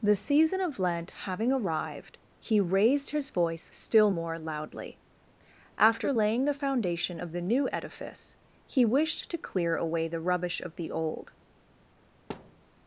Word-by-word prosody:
The 210 0 +5
season 310 - +4
of 320 - -3
Lent 175 -1 -1
having 215 +6 -2
arrived, 200 -12 -3 0.2
he 215 -3 +1
raised 210 +10 +3
his 295 -2 +1
voice 165 -2 -1
still 215 -2 +5
more 165 -4 -2
loudly. 155 -1 -7 0.8
After 225 +5 +4
laying 225 +1 +2
the 290 - +2
foundation 195 - -1
of 175 0 -7
the 175 +2 -5
new 245 +9 +1
edifice, - - -6 0.3
he 255 -4 +3
wished 285 +7 +1
to 335 - -2
clear 170 - -1
away 165 0 -1
the 165 0 -4
rubbish 180 +1 -1
of 175 -2 -9
the 170 - -6
old. 160 -1 -4
195 Hz, 145 wpm, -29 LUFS, 170-260 Hz, 0.8 s, The